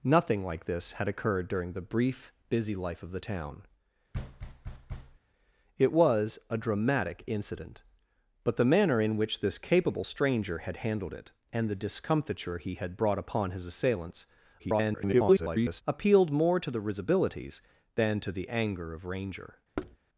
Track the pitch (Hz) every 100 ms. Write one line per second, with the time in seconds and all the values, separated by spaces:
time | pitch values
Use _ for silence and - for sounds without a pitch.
0 | 131 160 - 104 92 82 - 87 - -
1 | 98 - 113 95 90 95 87 90 90 113
2 | 127 123 - _ _ 117 107 95 90 82
3 | 85 92 - 95 73 73 - _ _ _
4 | _ - - - - - - - - -
5 | - - _ _ _ _ _ - 131 160
6 | 160 110 110 - _ 113 110 104 113 139
7 | 90 85 - 107 - 87 80 - _ _
8 | _ _ _ _ - 113 123 175 196 117
9 | 107 107 110 - 101 - - 175 170 95
10 | 95 - 139 120 95 82 - 90 113 107
11 | 87 - - _ _ 117 113 98 101 -
12 | - 156 143 98 - 87 - 90 90 90
13 | 110 98 - 117 95 92 87 - 135 104
14 | 85 - - _ _ _ - 107 107 107
15 | 101 120 113 190 87 85 120 - - -
16 | 202 202 175 143 165 180 156 117 104 101
17 | 95 190 - - 67 - _ _ _ -
18 | 110 104 101 92 90 117 110 92 82 82
19 | 92 95 98 90 - - _ - - -
20 | _